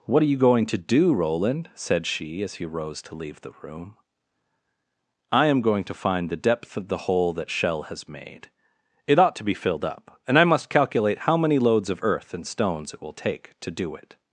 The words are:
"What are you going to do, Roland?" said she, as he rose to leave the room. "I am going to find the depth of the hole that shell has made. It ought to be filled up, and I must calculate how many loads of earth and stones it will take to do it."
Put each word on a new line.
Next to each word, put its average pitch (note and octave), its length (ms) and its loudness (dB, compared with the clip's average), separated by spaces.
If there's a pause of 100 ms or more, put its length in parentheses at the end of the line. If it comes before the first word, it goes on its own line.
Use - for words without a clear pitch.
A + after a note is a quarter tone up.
"What C#3 180 4
are D3+ 60 2
you C#3 80 0
going B2 300 6
to G2+ 120 -2
do, D3 340 4
Roland?" F#2+ 640 0
said E2+ 320 -2
she, E2 340 -8
as G2 140 -6
he E2+ 100 -8
rose D#2 380 -8
to - 120 -14
leave D#2 260 -10
the - 100 -14 (100)
room. E2+ 360 -14 (1300)
"I C3 140 4
am C#3 160 4
going G#2+ 220 2
to - 100 -10
find F2+ 380 -2
the E2 120 -6
depth - 320 0
of F#2+ 120 -6
the F#2 180 -4
hole F2+ 280 0
that E2 180 -8
shell E2 320 -2
has - 260 -14
made. - 400 -16 (560)
It D3 140 4
ought F3+ 160 4
to - 80 -12
be G#2 100 0
filled E2+ 320 -2
up, - 400 -10
and C3+ 140 6
I E3 40 8
must E3 280 2
calculate A2+ 480 2
how E3 180 2
many D#3 220 2
loads A2+ 320 2
of F2 100 -6
earth F#2 320 -2
and E2+ 140 -10
stones E2+ 460 -4
it - 80 -16
will D#2 120 -12
take - 460 -8
to - 120 -10
do E2 240 -6
it." - 200 -20 (180)